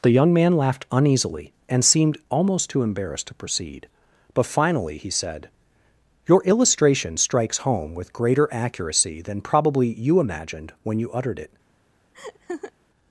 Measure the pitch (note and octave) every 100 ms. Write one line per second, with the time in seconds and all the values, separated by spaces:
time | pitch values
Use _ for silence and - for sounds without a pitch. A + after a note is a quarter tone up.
0 | B2 B2 D#3+ E3+ F3 E3+ C3+ C3 - B2+
1 | D3 C3 F#2+ D#2 D#2+ _ - B2+ - D#3+
2 | D#3 D3 _ C#3 F#3+ F#3 - C#3 A2+ G2
3 | F#2 C#2+ - - - - E2 C2+ - _
4 | _ _ _ - A#2+ - D#3+ D#3 D#2+ D2+
5 | G2 - F2+ D#2 - _ _ _ _ _
6 | _ _ - F#3 F#3 A3+ B3+ - D3 C3+
7 | F2 D#2+ - B2+ A2+ - C#3 A2 D#2 E2
8 | F#2 - A#2+ B2+ D3 A#2 A#2+ - E2 -
9 | - D#2 F2+ G2+ - D3+ D#3 C3+ A#2+ A2
10 | B2 F3+ B2+ D#2 E2 D#2+ D#2+ _ A2 A2
11 | A#2+ A#2+ B2+ - - _ _ _ _ _
12 | _ - A#4 _ - E4+ - _ _ _
13 | _